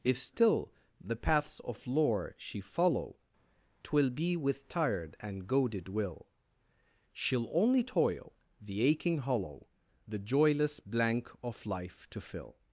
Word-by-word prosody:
If 130 Hz, 0 st, +2 dB
still 230 Hz, -, +3 dB, 0.3 s
the 115 Hz, -, -4 dB
paths 150 Hz, +5 st, +1 dB
of 120 Hz, -4 st, -8 dB
lore 125 Hz, -, +1 dB
she 100 Hz, -, -7 dB
follow, 170 Hz, -, 0 dB, 0.7 s
'Twill 145 Hz, -3 st, +3 dB
be 170 Hz, +7 st, -1 dB
with 140 Hz, -3 st, -2 dB
tired 145 Hz, -, -1 dB
and 95 Hz, -3 st, -7 dB
goaded 115 Hz, -9 st, +1 dB
will; 100 Hz, -4 st, -3 dB, 0.9 s
She'll 120 Hz, -3 st, 0 dB
only 240 Hz, +9 st, +4 dB
toil, -, -, 0 dB, 0.3 s
the 105 Hz, 0 st, -5 dB
aching 155 Hz, +5 st, +3 dB
hollow, 105 Hz, -, -3 dB, 0.4 s
The 105 Hz, -1 st, -4 dB
joyless 150 Hz, +6 st, +3 dB
blank 115 Hz, +1 st, 0 dB
of 120 Hz, -3 st, -7 dB
life 95 Hz, -3 st, -6 dB
to -, -, -7 dB
fill. -, -, -11 dB
125 Hz, 130 wpm, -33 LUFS, 105-150 Hz, 0.9 s, only